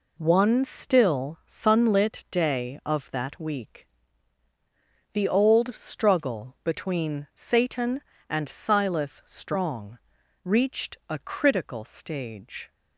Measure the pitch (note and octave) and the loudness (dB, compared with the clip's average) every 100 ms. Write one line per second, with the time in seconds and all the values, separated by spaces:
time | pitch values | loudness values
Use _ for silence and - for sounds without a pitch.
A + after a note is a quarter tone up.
0 | _ _ D#3 F3+ G#3 A#3+ C4 - - B3+ | _ _ 2 4 4 2 0 -6 2 4
1 | G#3 C#3 C3+ E3 _ - G#3+ A3 A#3 G3 | 4 2 -4 -10 _ 0 4 4 4 4
2 | G#3+ - - F3+ D#3 C3 B2 C3+ - D3+ | 2 -2 -4 0 0 0 -4 -8 -2 -2
3 | - C3 C3 - D#3 C#3+ G#2+ - _ _ | -2 -6 -6 -6 -6 -6 -8 -18 _ _
4 | _ _ _ _ _ _ _ _ _ _ | _ _ _ _ _ _ _ _ _ _
5 | _ G#3 G3 G3 G#3 A3+ A#3+ - - - | _ -2 2 4 6 6 2 -8 -12 0
6 | G#3+ F3+ C3+ A2 B2 _ - D#3+ F#3+ F3 | 2 4 0 -6 -10 _ -4 -4 -4 -2
7 | D#3 D3 D3 - - A#3+ B3 - A#3+ C4 | -2 -4 -8 -14 0 0 0 -2 -4 -4
8 | _ _ _ D#3 D3 - - G#3 G3+ E3 | _ _ _ -4 -4 -6 0 2 2 -2
9 | C#3+ - - - - D3+ F3 A#2+ G2+ A#2 | -4 -8 -16 -16 -4 -2 -2 -4 -10 -16
10 | _ _ _ _ F#3 A3 C4 - - - | _ _ _ _ 0 0 0 -4 -8 -10
11 | _ D#3 - - C#4+ G3 - A#2+ A2 - | _ -8 -8 0 2 2 -4 -10 -8 -10
12 | - D3+ A#2+ A2 G#2+ - - _ _ | -8 -8 -6 -10 -14 -16 -16 _ _